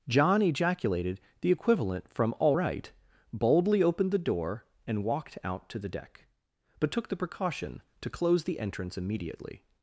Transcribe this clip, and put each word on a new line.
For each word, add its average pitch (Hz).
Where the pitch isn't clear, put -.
John 156
ejaculated 127
the 175
equivalent 120
from 117
"all 151
right," 143
boldly 175
opened 175
the 202
door, 98
and 104
walked 135
out 92
to 110
the 101
deck, -
but 151
took -
the 185
precaution 170
to -
close 175
the 180
entrance 92
immediately. 90